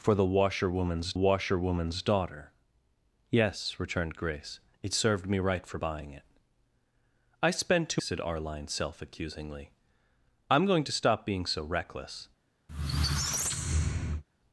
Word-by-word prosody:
"For 110 - +5
the 100 -1 +4
washerwoman's 95 -2 +1
washerwoman's 90 -2 +1
daughter, 85 -8 -1 0.8
yes," - - +2
returned 85 -4 -3
Grace. 80 -4 -6 0.2
"It 100 - -6
served 100 -3 +3
me 100 0 +1
right 95 -1 0
for - - -9
buying 75 -3 -5
it. 70 - -18 1.2
I 165 - +6
spend 170 -1 +2
too," - - +1
said - - -1
Arline 80 -3 -5
self - - -4
accusingly. 75 -3 -10 0.8
"I'm 185 - +7
going 180 -6 +4
to 130 -4 0
stop 110 0 +3
being 95 -4 -2
so 80 - 0
reckless. 85 +2 -6
90 Hz, 120 wpm, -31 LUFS, 80-100 Hz, 1.2 s, I'm